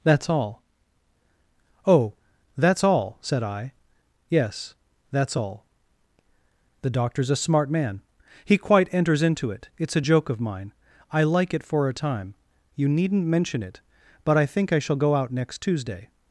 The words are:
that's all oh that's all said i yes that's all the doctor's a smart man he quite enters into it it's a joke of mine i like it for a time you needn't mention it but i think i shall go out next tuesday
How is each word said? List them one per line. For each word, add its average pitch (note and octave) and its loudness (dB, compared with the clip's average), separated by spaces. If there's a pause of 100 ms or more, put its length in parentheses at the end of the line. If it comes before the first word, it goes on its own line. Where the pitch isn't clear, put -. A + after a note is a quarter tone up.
that's D3+ 2
all B2 -4 (1200)
oh C3+ 4 (440)
that's E3+ 2
all C3 2
said B2+ -2
i G#2 -8 (560)
yes C3 -2 (360)
that's C#3 -2
all G#2 -6 (1160)
the C3 -2
doctor's A#2+ -2
a C#3+ 2
smart D3+ 0
man C#3 -4 (440)
he G3+ 4
quite F#3+ 2
enters E3 2
into D#3+ 0
it - -14
it's - -6
a D#3+ 2
joke D#3 2
of A#2 -4
mine G2+ -6 (380)
i D#3 2
like F3 2
it D#3+ -4
for D3 0
a C3 -2
time A2 -6 (400)
you C#3+ 0
needn't F#3 2
mention E3 0
it F#2 -14 (440)
but D3+ 4
i D3+ 4
think G3 -2
i D#3+ 2
shall C#3+ -2
go D3 2
out C3 -2
next B2 -6
tuesday A#2+ -4 (220)